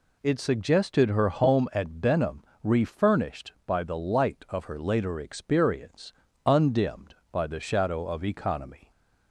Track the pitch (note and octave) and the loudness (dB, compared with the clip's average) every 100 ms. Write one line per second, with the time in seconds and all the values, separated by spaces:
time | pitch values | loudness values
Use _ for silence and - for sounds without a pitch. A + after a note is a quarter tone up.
0 | _ _ C#3+ C3+ - A#2+ G#2 E3+ G3 - | _ _ -2 -2 0 -2 2 2 2 2
1 | A#2+ G#2 G#2 - B2+ C3+ B2+ G#2 F2+ E2 | 4 4 0 2 4 4 2 -2 -4 -2
2 | A#2 E3 G2+ C#2+ _ _ G#2 A#2 A2 - | 0 2 0 -6 _ _ 0 2 0 2
3 | G#3 G3 D#2+ - - _ - F2+ F2 E2 | 2 4 0 -8 -20 _ -4 -2 -2 -6
4 | E2+ A#2+ B2+ - - F#2 - D2+ E2 A2+ | -2 0 0 -4 -8 -8 -8 -6 -2 0
5 | F#2+ D#2+ C#2+ - - D3+ D3+ C#2 - - | -2 -6 -10 -14 -2 2 2 0 -12 -20
6 | - _ _ _ - D3 D3+ A2+ F2+ - | -20 _ _ _ 2 4 4 2 0 -4
7 | - - _ F2+ D#2+ D#2 - G#2 F#2 E2 | -20 -20 _ -6 -4 -6 -2 0 0 -2
8 | F2 E2 F#2+ G2 G2+ D#2 C2+ - _ _ | -6 -4 -4 -4 -4 -4 -8 -18 _ _
9 | _ _ _ | _ _ _